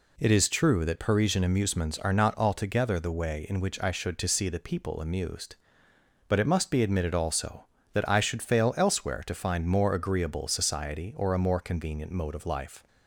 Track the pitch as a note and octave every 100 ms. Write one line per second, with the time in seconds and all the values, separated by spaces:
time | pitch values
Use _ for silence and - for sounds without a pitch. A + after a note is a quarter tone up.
0 | _ - B2+ A2 - - E3 F#2+ D#2+ E2
1 | - G#2 G#2+ F#2+ F2+ F#2 G2+ F2 D#2 -
2 | G2 G2 G#2+ - A2 F#2+ G2 A#2+ B2 F2+
3 | E2+ E2 D#2+ D2+ - F#2+ F#2+ - G2 -
4 | F#2 E2 F2+ - F#2+ E2 - F3 - E2
5 | D#2+ F#2 E2+ D#2+ - - _ _ _ _
6 | _ _ _ G2+ A2 F#2 - C3+ G#2+ G2
7 | F2 F2 D#2+ - - - - _ _ G#2
8 | - G2+ - A#2+ - A#2 A2+ - G3 -
9 | - C2 - F2 G2 F2 E2+ G2 G2+ F#2+
10 | F#2 F#2+ E2 D2+ C2+ - - D2 D2 D2+
11 | F2+ D3 G2 F#2 F#2 F2+ - F2 D#2 D2+
12 | D#2 F2+ D#2 D2+ F2+ C#2 C2 - _ _